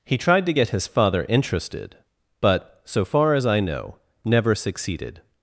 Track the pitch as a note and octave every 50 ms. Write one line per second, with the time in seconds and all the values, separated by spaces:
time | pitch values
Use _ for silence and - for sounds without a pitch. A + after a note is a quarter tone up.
0 | _ - C3+ B2 - F3 F3 G3 F#3 F3+ D#3 C#3+ A#2+ - - G2 - - - B2
1 | A2 G2 F2+ F2 C#2+ - A2+ C3+ C#3 - A2+ E2 - - - - G1+ - - _
2 | _ _ _ _ _ _ _ _ - G#2 F#2 F2 - - _ _ _ - - G#2+
3 | F#2+ - - D3 D3+ D#3 D3 C#3 B2 A#2+ G#2 G#2+ G2+ F2 D2 B1 G1+ G1+ - _
4 | _ _ _ _ _ A2 A#2 A#2 G#2+ A2+ G#2+ - - G2+ F#2 - - - F2 D2
5 | C2 A#1+ - - _ _ _ _